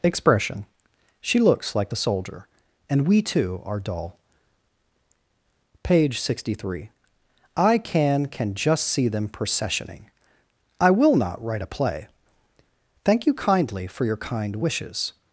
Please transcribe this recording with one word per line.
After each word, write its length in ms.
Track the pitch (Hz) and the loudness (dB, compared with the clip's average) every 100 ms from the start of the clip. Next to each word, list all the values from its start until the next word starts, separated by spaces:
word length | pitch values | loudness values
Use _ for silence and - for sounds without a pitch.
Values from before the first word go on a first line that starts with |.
Expression. 600 | 175 - - 107 - 104 - _ _ _ _ _ | 0 2 4 4 0 -8 -12 _ _ _ _ _
She 180 | - 240 | -2 4
looks 380 | 220 127 - | 4 4 0
like 160 | 107 101 | -4 -2
the 60 | 117 | -4
soldier. 520 | - 98 92 92 - _ _ _ _ | -2 -2 -4 -14 -20 _ _ _ _
And 160 | 139 147 | 0 4
we 160 | 214 | 2
too 400 | 214 175 92 92 95 | 2 -2 0 -4 -6
are 140 | 104 | -6
dull. 380 | 98 85 85 _ _ _ _ _ _ _ _ _ _ _ _ _ _ _ _ _ | -4 -6 -8 _ _ _ _ _ _ _ _ _ _ _ _ _ _ _ _ _
PAGE 360 | - 175 147 120 | 2 4 4 -2
sixty 320 | - 123 - | -6 -4 -4
three. 400 | 104 98 90 110 _ _ _ _ _ _ - | -6 -6 -8 -10 _ _ _ _ _ _ 0
I 220 | 196 233 | 2 2
can 500 | - 170 143 143 143 | 0 2 2 2 -2
can 280 | - 107 | -4 -4
just 320 | 101 151 160 - | -2 0 0 0
see 220 | - 120 | 0 0
them 200 | 107 107 | 0 -6
processioning. 760 | - 107 - 98 - - 90 - _ _ _ _ _ _ _ | -6 -4 -4 -4 -6 -8 -16 -20 _ _ _ _ _ _ _
I 120 | 180 | 4
will 240 | 196 302 202 | 6 6 4
not 260 | 92 - | 2 -4
write 200 | 113 110 | -6 -6
a 40 | 95 | -6
play. 400 | - 127 76 - _ _ _ _ _ _ _ _ _ | -2 -2 -2 -12 _ _ _ _ _ _ _ _ _
Thank 220 | - 233 294 | 0 2 2
you 80 | |
kindly 540 | 285 - 190 143 95 92 | 0 2 2 2 -4 -8
for 160 | - | -4
your 120 | 117 107 | -2 -2
kind 400 | - 117 104 104 | -4 -4 -4 -2
wishes. 580 | 156 - - - - _ _ | -4 -4 -8 -8 -8 _ _